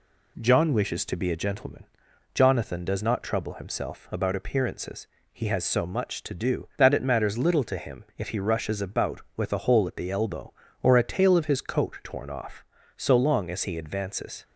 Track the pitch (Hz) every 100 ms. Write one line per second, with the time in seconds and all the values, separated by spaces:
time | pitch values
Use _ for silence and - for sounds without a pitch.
0 | _ _ _ - 117 127 165 117 98 90
1 | - 85 90 82 101 101 - - - _
2 | _ _ _ - 131 131 107 87 87 98
3 | 110 120 - 98 73 - - - 69 -
4 | - 95 95 95 - 139 120 - - -
5 | - _ _ - 107 98 - 107 87 101
6 | - - - 87 120 92 - - 131 139
7 | 135 117 107 110 156 170 120 90 - 65
8 | - - - 104 101 113 - 107 95 113
9 | 95 - - - 107 98 - 120 90 -
10 | 90 98 110 78 - _ - _ 127 127
11 | 120 - 190 175 156 135 - - 113 -
12 | - - 69 69 - - _ _ _ _
13 | - 123 139 127 87 87 - 82 78 98
14 | 95 - - - -